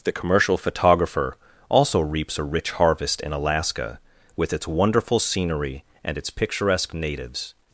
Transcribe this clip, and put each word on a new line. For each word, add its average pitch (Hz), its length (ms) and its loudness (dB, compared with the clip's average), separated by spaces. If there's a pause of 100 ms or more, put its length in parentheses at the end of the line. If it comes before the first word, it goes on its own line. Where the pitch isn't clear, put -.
The 92 80 0
commercial 92 480 2
photographer 85 800 2 (320)
also 123 300 4
reaps 78 380 -2
a 78 60 -4
rich 76 280 -4
harvest - 500 2
in 76 120 -6
Alaska 73 680 -4 (360)
with 82 180 -2
its - 140 -6
wonderful 104 520 2
scenery 73 640 -2 (200)
and 71 140 -4
its - 120 -10
picturesque - 640 -2
natives. 73 600 -8 (200)